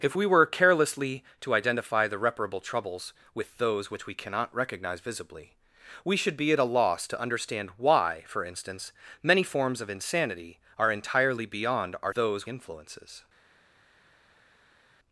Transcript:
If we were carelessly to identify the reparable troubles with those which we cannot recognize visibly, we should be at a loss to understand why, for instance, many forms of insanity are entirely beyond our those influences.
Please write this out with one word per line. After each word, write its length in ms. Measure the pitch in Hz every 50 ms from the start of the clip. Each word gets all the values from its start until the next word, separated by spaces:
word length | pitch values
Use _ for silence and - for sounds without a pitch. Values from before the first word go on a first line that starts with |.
If 160 | - 139 -
we 100 | 185 208
were 200 | 202 185 170 156
carelessly 760 | - - - 185 180 180 156 151 - - 139 139 135 131 131 _ - _ _
to 120 | - 135 117
identify 540 | 107 104 123 120 120 110 - 113 110 107
the 100 | 104 104
reparable 440 | 98 110 120 - - 107 98 98 92
troubles 500 | - - - 120 104 95 90 90 - - - _ _ _ _
with 240 | 113 104 - -
those 320 | - 120 117 107 101 101 -
which 160 | 107 98 -
we 80 | - 95
cannot 400 | - - 110 98 107 120 - -
recognize 460 | 117 127 - 107 90 90 90 90 85
visibly, 540 | - 120 113 - 87 78 87 80 - _ _ _ _ _ _ _ - - - - _
we 100 | 170 202
should 220 | - - 202 156
be 160 | 143 147 151 156
at 60 | 143
a 40 | 131
loss 420 | 120 120 123 117 95 85 - -
to 120 | - - 101
understand 520 | 117 123 117 113 - - 120 107 101 95 92
why, 480 | 104 120 143 160 135 90 82 82 80 -
for 200 | - - 107 87
instance, 480 | 90 92 - - 101 95 95 - - _ _ - - - _
many 220 | - 156 180 190 180
forms 380 | - - 143 131 127 127 113
of 80 | 117 101
insanity 680 | 101 95 - - - 170 160 117 92 87 85 85 85 _ _ _ _
are 120 | - 110 110
entirely 560 | 107 104 - - - 131 131 135 127 117 113
beyond 520 | 101 - 104 107 120 127 117 95 90 92 -
our 120 | - 98 98
those 320 | 120 117 110 101 101 - -
influences. 760 | 87 - - - 82 78 76 - - - - - - - _ _ _ _ _ _ _ _ _ _ _ _ _ _ _ _ _ _ _ _ _ _ _ _ _ _ _ _ _ _ _ _ _ _ _ _ _ _